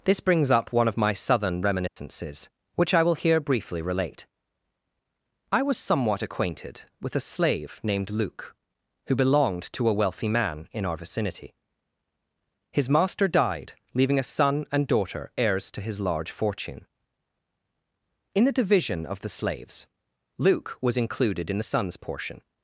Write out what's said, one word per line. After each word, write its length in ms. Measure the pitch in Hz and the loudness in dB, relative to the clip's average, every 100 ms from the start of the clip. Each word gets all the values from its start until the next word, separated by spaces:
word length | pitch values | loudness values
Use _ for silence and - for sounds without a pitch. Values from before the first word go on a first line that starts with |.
This 160 | - 202 | 2 2
brings 300 | - 170 135 | 4 4 4
up 240 | 120 - | 2 4
one 140 | 117 117 | 2 2
of 100 | 110 | 2
my 160 | 107 | 0
Southern 480 | 101 - 120 101 87 | 0 2 2 2 0
reminiscences, 880 | 101 95 90 - 73 - 80 73 - _ _ | 0 0 -2 -6 -8 -6 -6 -6 -10 _ _
which 180 | - 170 | -2 2
I 120 | 175 | 4
will 100 | 165 | 2
here 260 | 160 165 160 | 2 2 2
briefly 440 | 147 123 - 85 | 2 -2 0 -4
relate. 420 | 82 90 87 - - _ _ _ _ _ _ _ _ _ _ _ _ | -2 -2 -2 -6 -20 _ _ _ _ _ _ _ _ _ _ _ _
I 100 | 220 | -2
was 160 | 277 254 | 0 0
somewhat 460 | - 156 117 98 | 2 2 2 0
acquainted 600 | 107 - 92 78 69 - - _ | -4 -2 -2 -2 -10 -14 -20 _
with 160 | 131 | -4
a 40 | 139 | -2
slave 600 | - - 170 95 73 - | -2 0 0 0 -4 -6
named 260 | 110 101 98 | -2 -2 -2
Luke, 460 | 107 104 - - _ _ _ _ _ - | -2 -2 -4 -16 _ _ _ _ _ -2
who 80 | |
belonged 560 | 127 131 143 127 90 - | 2 4 4 2 0 -8
to 140 | - 117 | 0 0
a 60 | |
wealthy 340 | 104 101 - 107 | 2 0 0 0
man 400 | 117 101 76 78 | 0 0 -4 -8
in 140 | 113 | -4
our 120 | 95 82 | -2 -2
vicinity. 560 | 85 - 104 - - _ _ _ _ _ _ _ _ _ _ _ _ | -4 -2 -4 -6 -16 _ _ _ _ _ _ _ _ _ _ _ _
His 180 | - 127 | -2 2
master 380 | 151 190 - 190 | 2 2 0 2
died, 460 | 156 113 80 - - _ | 2 2 -2 -8 -20 _
leaving 240 | 123 131 139 | 0 2 2
a 60 | |
son 420 | 131 - 143 143 147 | 0 2 2 2 -2
and 160 | 143 143 | -2 2
daughter 440 | 120 92 87 - - | 0 0 -6 -8 -2
heirs 320 | 113 95 - | 0 0 -2
to 100 | - | -6
his 180 | 104 104 | -6 -2
large 320 | 95 80 85 | -2 -2 -4
fortune. 540 | - 107 101 - 67 - _ _ _ _ _ _ _ _ _ _ _ _ _ _ | -2 -2 -2 -10 -10 -18 _ _ _ _ _ _ _ _ _ _ _ _ _ _
In 120 | 196 | 2
the 120 | 254 262 | 2 2
division 480 | 190 196 - 87 | 4 2 2 -4
of 140 | 76 98 | -4 -6
the 100 | 107 | -4
slaves, 560 | - 101 69 62 - - _ _ _ _ - | -2 -2 -4 -6 -8 -8 _ _ _ _ 0
Luke 400 | 160 160 - - | 2 2 -2 -4
was 160 | 123 120 | -2 0
included 540 | 113 - 117 90 85 | -2 0 0 0 -2
in 80 | 101 | -2
the 120 | - | 0
son's 280 | 131 95 - | 0 -2 -6
portion. 420 | - 69 - - _ _ | -8 -8 -8 -12 _ _